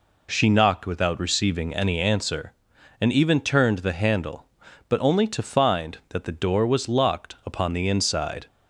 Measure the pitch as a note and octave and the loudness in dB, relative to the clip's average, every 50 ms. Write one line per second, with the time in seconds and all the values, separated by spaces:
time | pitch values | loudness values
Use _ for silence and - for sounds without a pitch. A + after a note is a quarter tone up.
0 | _ _ _ _ _ - - - - A2 G#2 G#2+ G#2+ G2+ F#2 - - F#2+ F2 D#2+ | _ _ _ _ _ -8 -2 2 2 4 6 6 4 4 2 0 -6 -8 -2 0
1 | F#2+ F2 E2+ - F2+ F2 - - G#2 G2 E2+ F2 E2 E2 D2+ F2 G2 F#2+ F2 E2 | 0 -2 0 -2 -4 -4 -2 0 0 0 0 -2 -4 -4 -2 -2 0 0 0 0
2 | F2+ G#2 G#2+ G2 - - F2 - - - _ _ _ _ _ _ - - _ _ | 0 0 0 0 -2 -6 -6 -8 -10 -14 _ _ _ _ _ _ -20 -20 _ _
3 | - A#2+ - C3+ D#3+ D#3 D#3+ C#3 - - C#3 C#3 C3 A#2 G#2 F2+ F2+ F#2+ E2+ E2+ | -2 2 2 2 2 2 2 0 0 2 2 2 4 4 2 0 -2 -4 -2 0
4 | G#2+ A2 A2 G2 D#2+ D#2 - - _ _ _ _ - - - - _ _ A#2+ - | 0 0 0 0 -2 -6 -10 -12 _ _ _ _ -20 -20 -20 -20 _ _ -2 2
5 | B2 C#3 E3+ G3 A3 G#3+ - - G#2+ - - C#3+ C#3 B2+ F#2+ E2+ D#2+ D#2+ - - | 2 2 2 2 0 0 -2 -6 -8 -2 0 2 2 2 2 0 -2 -8 -12 -14
6 | _ _ - F2+ - - E2 D#2+ G2 F#2 F#2 G#2 A2 A2+ C3 C3 - - A#2 C3 | _ _ -8 -6 -6 -6 -6 -2 -2 0 2 2 2 2 0 -2 -2 0 0 2
7 | C3+ A2 E2 - - _ - _ _ - - - F#2 E2+ E2+ F2 F2+ F#2+ G2 G2+ | 2 2 0 -2 -10 _ -20 _ _ -12 -4 -2 -2 -2 0 -2 0 0 0 0
8 | F#2 - - D#2+ D2 D2+ - B1 - _ _ _ _ | 0 0 -2 -2 -4 -4 -8 -10 -14 _ _ _ _